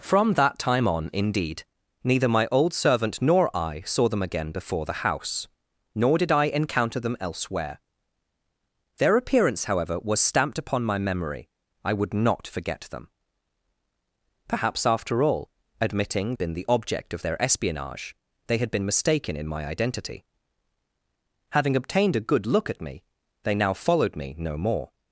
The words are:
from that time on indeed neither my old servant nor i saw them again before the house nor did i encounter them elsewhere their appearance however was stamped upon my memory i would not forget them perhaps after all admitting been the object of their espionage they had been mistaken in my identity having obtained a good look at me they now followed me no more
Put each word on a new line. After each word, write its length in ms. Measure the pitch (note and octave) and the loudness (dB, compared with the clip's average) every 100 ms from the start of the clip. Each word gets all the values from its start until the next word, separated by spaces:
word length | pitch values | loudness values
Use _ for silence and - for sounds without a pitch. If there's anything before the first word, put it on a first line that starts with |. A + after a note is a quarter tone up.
from 320 | - F#3+ A3 | 2 2 4
that 260 | D#3 C#3 - | 4 2 0
time 280 | - B2+ A2 | 0 2 2
on 220 | E2 D#2 | 0 -2
indeed 500 | G2 G#2 G2+ E2 D#2 - _ _ _ | -2 0 0 -2 -6 -14 _ _ _
neither 240 | B2+ C3 B2 | 0 2 4
my 200 | A2+ A2+ | 2 4
old 220 | C3 E3+ | 2 2
servant 480 | - D#3 A#2+ A2 - | 2 2 2 0 0
nor 340 | C3 F#3 E3+ | 4 4 4
i 280 | F2+ E2 D#2 | 0 -4 -4
saw 240 | - - A#2 | -4 2 2
them 140 | G#2+ | 2
again 280 | F#2 E2 D#2 | -2 -2 -4
before 340 | F2+ - F2 | -6 -4 -4
the 160 | D#2 - | -4 -2
house 460 | G#2 D2 - - - _ _ _ _ | -2 -2 -6 -8 -8 _ _ _ _
nor 220 | G#2+ B2 D#3+ | 0 2 4
did 140 | E3+ | 4
i 140 | D3 | 2
encounter 540 | D3+ D3 D3+ - A#2 B2 | 2 0 0 0 0 -2
them 160 | A2+ - | -4 -4
elsewhere 580 | F#2 - - F#2 D2+ C#2+ _ _ _ _ _ _ _ _ _ _ _ - | -6 -6 -6 -4 -6 -10 _ _ _ _ _ _ _ _ _ _ _ 0
their 180 | D3 | 2
appearance 500 | A3+ B3+ C4 F3 G2+ | 2 4 4 4 0
however 340 | - F#2 E2+ E2+ | -2 0 0 -4
was 200 | G#2+ G#2+ | 0 0
stamped 380 | - C#3 C#3+ - | 2 2 0 -4
upon 260 | - B2+ | -2 -2
my 140 | A#2 G2+ | 0 0
memory 520 | G2 F#2 D#2+ C2+ - _ _ _ | 0 -2 -4 -6 -12 _ _ _
i 80 | F#2+ | -4
would 200 | G#2 G2+ | -2 0
not 340 | G#2 A2+ F#2+ - | 2 2 0 -4
forget 400 | - E2 D#2 - | -8 -6 -8 -10
them 200 | B1 - _ _ _ _ _ _ _ _ _ _ _ _ _ - | -12 -14 _ _ _ _ _ _ _ _ _ _ _ _ _ -6
perhaps 380 | A#3 A2 - | -2 -2 0
after 380 | B2 A2+ - A#2 | 0 0 0 0
all 260 | D3 F2 - _ _ _ | 2 0 -6 _ _ _
admitting 540 | A2+ G2+ G2+ G#2 G#2 B2+ | -2 0 0 -2 -2 -2
been 180 | E2+ | -4
the 120 | E2 F#2+ | -4 0
object 480 | A#2+ - G2 - | 0 0 -6 -6
of 100 | F2 | -6
their 180 | E2 D#2+ | -4 -2
espionage 760 | C3 - F#2+ D2+ C2+ B1+ - - _ _ - | 0 0 0 -4 -8 -10 -14 -18 _ _ -2
they 120 | A#2 | 0
had 120 | A#2 | 0
been 160 | G#2 G2 | 0 0
mistaken 500 | - - D#3 - D2+ | 0 0 0 -2 -6
in 120 | D#2 | -6
my 180 | D2+ D2+ | -6 -6
identity 580 | E2 A#2 - - - _ _ _ _ _ _ _ _ _ _ _ _ _ | -2 -4 -4 -10 -14 _ _ _ _ _ _ _ _ _ _ _ _ _
having 260 | D3 C#3 C3 | 0 2 0
obtained 400 | - F#3+ G3+ A2+ | 0 2 2 2
a 100 | G#2+ | 2
good 200 | C3+ G#2 | 0 4
look 240 | G3 - | 0 0
at 100 | - | -8
me 220 | D#2 C2+ _ _ _ _ | -8 -12 _ _ _ _
they 140 | - G#2 | -2 2
now 180 | G2+ | 2
followed 420 | F#2+ - E3+ A2 D#2 | 2 2 2 2 -2
me 200 | C2+ D2 | -8 -6
no 180 | E2 D2+ | -4 -2
more 360 | G2+ F2+ B1+ _ _ | -2 -2 -6 _ _